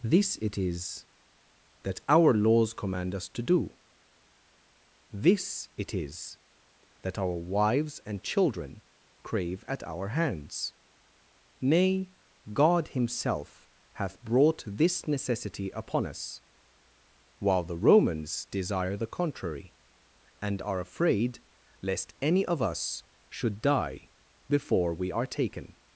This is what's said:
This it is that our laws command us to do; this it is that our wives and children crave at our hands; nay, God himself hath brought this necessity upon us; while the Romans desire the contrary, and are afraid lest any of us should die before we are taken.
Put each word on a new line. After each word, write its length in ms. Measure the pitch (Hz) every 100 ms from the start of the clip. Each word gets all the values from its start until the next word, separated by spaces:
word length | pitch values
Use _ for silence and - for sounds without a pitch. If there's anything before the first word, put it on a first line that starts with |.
This 360 | 113 170 202 -
it 160 | 107 101
is 480 | 92 87 - - - _ _ _ _ _ _ _
that 180 | 98 - -
our 240 | 156 160
laws 400 | 110 107 113 110
command 400 | - 98 92 92
us 160 | 95 -
to 140 | -
do; 300 | 123 175 101 - _ _ _ _ _ _ _ _ _ _ _ _ _
this 560 | 101 139 202 - - - -
it 160 | 101
is 440 | 98 73 80 - - _ _ _ _ _ _
that 160 | 95 107
our 160 | 92
wives 680 | 87 87 101 107 131 156 -
and 200 | 104 101
children 580 | - - 175 95 71 - _ _ _ _
crave 420 | - 107 87 92 -
at 160 | 139
our 240 | - 85 98 135
hands; 540 | 165 82 73 - - _ _ _ _ _ _ _ _ _
nay, 480 | 131 165 185 190 185 _ _ _ -
God 360 | 107 156 175 -
himself 840 | 131 120 - 131 82 73 - _ _ _
hath 260 | - 98 -
brought 400 | 113 120 151 160
this 420 | - 101 170 - -
necessity 600 | 139 - 117 101 - 98
upon 380 | 110 - 151 87
us; 340 | - - - _ _ _ _ _ _ _ _ _ _
while 260 | 98 92
the 140 | 85 85
Romans 680 | 113 214 127 78 76 -
desire 520 | - 98 92 98 92 101
the 160 | 113
contrary, 640 | - 175 - 90 76 90 _ _ _ _ _ _ _
and 220 | 104 98
are 160 | 104 95
afraid 640 | - - 170 107 123 120 _ _ _ _
lest 320 | 95 95 - _
any 200 | 147 185
of 160 | 190 160
us 440 | 101 82 - - _ _ _
should 320 | - 117 104
die 480 | 139 139 76 67 - _ _ _ -
before 460 | 143 - 101 87
we 160 | 82 92
are 160 | 90 127
taken. 480 | - 120 - 69 - _